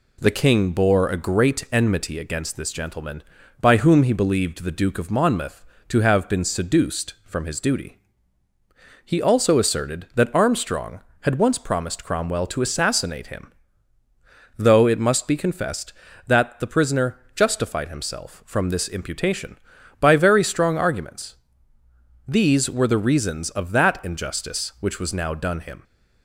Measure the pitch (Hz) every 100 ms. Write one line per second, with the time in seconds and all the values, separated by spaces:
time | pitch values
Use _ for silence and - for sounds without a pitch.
0 | _ - 107 - 143 113 95 87 95 98
1 | 92 87 87 95 131 139 - 120 117 90
2 | - 78 76 82 80 - 78 - 80 82
3 | 76 76 - - - _ 120 117 143 156
4 | 127 101 98 98 90 82 87 82 95 92
5 | 85 110 165 98 69 - - - _ 120
6 | 110 101 - 95 87 - 90 160 69 -
7 | - - _ 87 80 73 - 123 - _
8 | _ _ _ _ _ _ _ _ - -
9 | _ 170 170 247 - 147 104 - 71 82
10 | - - 120 156 226 240 - 80 57 -
11 | _ _ - 135 233 - - 90 82 -
12 | - 85 85 87 90 - 123 - 180 240
13 | 90 78 - - - _ _ _ _ _
14 | _ _ _ _ _ - 110 110 117 110
15 | 113 131 - 147 185 - - - - -
16 | - - - 120 123 - 123 156 143 135
17 | 127 - _ - 220 - 110 80 76 73
18 | - - - - - 107 92 90 - 95
19 | 87 82 180 190 - - _ - - _
20 | 143 151 185 214 180 - 170 160 175 117
21 | 80 - - _ _ _ _ _ _ _
22 | _ _ - 165 160 139 131 123 123 113
23 | 107 147 101 78 85 - 87 113 180 -
24 | 92 80 69 - - - - _ 101 -
25 | 87 92 80 80 90 85 78 - _ _
26 | _ _